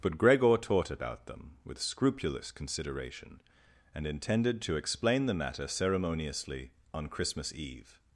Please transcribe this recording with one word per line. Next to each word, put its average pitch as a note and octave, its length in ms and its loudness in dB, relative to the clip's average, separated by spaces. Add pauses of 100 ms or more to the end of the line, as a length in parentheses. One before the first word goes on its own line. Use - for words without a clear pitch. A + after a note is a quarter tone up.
But E2 160 0
Gregor A#2+ 400 8
taught G2 320 2
about A#1+ 380 -6
them - 360 -14
with - 160 -12
scrupulous - 720 0
consideration C2+ 880 -8 (540)
and D2+ 140 -4
intended A2+ 560 2
to E2+ 120 0
explain A#2+ 520 2
the A#2 60 2
matter C#2 340 -2
ceremoniously D#2+ 1040 -2 (220)
on D#2 140 -4
Christmas - 460 -4
Eve. C2 480 -12 (140)